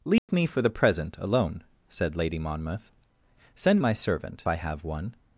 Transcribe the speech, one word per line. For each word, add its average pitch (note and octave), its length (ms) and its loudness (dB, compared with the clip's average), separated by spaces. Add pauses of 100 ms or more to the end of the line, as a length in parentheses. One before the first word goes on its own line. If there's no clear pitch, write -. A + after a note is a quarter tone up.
'Leave G3+ 300 2
me F3 140 2
for B2+ 160 -2
the A#2 60 4
present F2 500 2
alone,' G2 440 -2 (240)
said E2 280 -2
Lady E2 240 -2
Monmouth. D#2 520 -6 (600)
'Send G3+ 280 4
my B2 160 4
servant, - 520 -2
I E2 80 2
have D#2 280 -6
one. D#2+ 320 -6 (240)